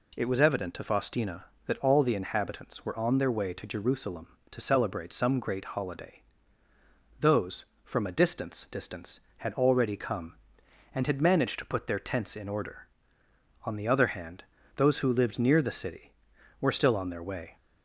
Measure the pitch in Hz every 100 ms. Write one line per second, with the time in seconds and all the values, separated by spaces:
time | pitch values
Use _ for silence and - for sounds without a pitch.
0 | _ - 120 123 151 131 90 - - 104
1 | - 120 104 85 - _ - 113 131 143
2 | 127 104 95 110 98 - - - 113 110
3 | 113 135 135 110 95 90 104 110 110 131
4 | - 85 85 _ _ - - 135 107 95
5 | 82 - 123 135 110 95 - - 95 85
6 | 82 - _ _ _ _ _ _ _ _
7 | _ - 151 139 90 - - _ _ 123
8 | 98 90 170 - 85 - - - - 87
9 | 85 - _ _ 110 120 127 127 110 101
10 | - 98 82 - _ _ _ _ _ 131
11 | 127 139 156 180 117 - - 123 - 101
12 | - 127 107 107 101 104 98 - - _
13 | _ _ _ _ _ _ - 107 107 135
14 | 113 98 85 90 - _ _ - 143 143
15 | 131 120 120 - 120 160 123 - 92 -
16 | - _ _ _ - _ 135 - 139 107
17 | 90 85 87 92 82 - _ _